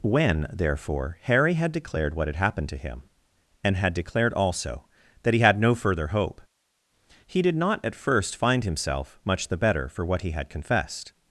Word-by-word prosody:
When, 75 -1 +2
therefore, 75 -3 -3
Harry 135 +8 +5
had 165 0 0
declared 80 - -3
what 80 -2 -2
had 75 0 -5
happened 95 -6 0
to - - -8
him, 65 +3 -11 0.6
and 100 -2 +2
had 90 -2 +1
declared 115 +7 0
also 95 -3 -2 0.4
that 115 -1 +3
he 115 - +4
had 105 -2 +8
no 115 +2 +5
further 95 -9 -1
hope, 105 0 -2 0.9
he 185 - 0
did 180 -2 +3
not 195 +6 +1
at - - -3
first - - +1
find 125 +1 +2
himself 75 -7 -4
much - - -1
the - - -2
better 65 - +1
for 85 +5 -6
what 90 +1 -2
he 90 - -4
had 75 -2 -6
confessed. 75 - -3
95 Hz, 185 wpm, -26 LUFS, 75-120 Hz, 0.9 s, had